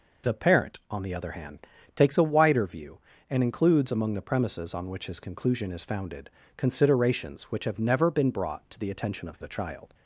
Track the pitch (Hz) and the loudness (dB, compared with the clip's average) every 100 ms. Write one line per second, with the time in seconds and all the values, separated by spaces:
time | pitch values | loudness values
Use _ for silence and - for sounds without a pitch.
0 | _ _ 123 110 175 165 78 - _ 104 | _ _ -4 0 4 4 4 -12 _ -6
1 | 95 87 87 87 76 76 - - - - | -4 -6 -6 -10 -12 -16 -20 -20 -20 2
2 | 143 - 156 151 156 131 98 82 73 - | 4 4 4 6 6 4 0 -6 -14 -18
3 | _ _ _ 131 120 - 165 156 131 113 | _ _ _ 0 0 4 4 6 4 0
4 | 110 101 - 131 117 - 85 87 90 95 | 0 -2 -2 0 0 -2 -6 -6 -6 -8
5 | - 87 98 87 127 123 98 90 - 104 | -8 -8 -10 -2 -2 0 -4 -6 -6 -6
6 | 92 71 69 _ _ - 131 - 143 131 | -6 -10 -16 _ _ -4 -2 2 4 4
7 | 120 123 73 69 - 110 113 107 113 131 | 2 0 -6 -12 -8 -6 -4 -2 0 4
8 | 165 151 135 101 85 76 _ - 101 95 | 2 2 0 0 -4 -6 _ -8 -6 -4
9 | 107 98 85 78 - - 87 69 - _ | -6 -6 -10 -10 -10 -6 -6 -8 -16 _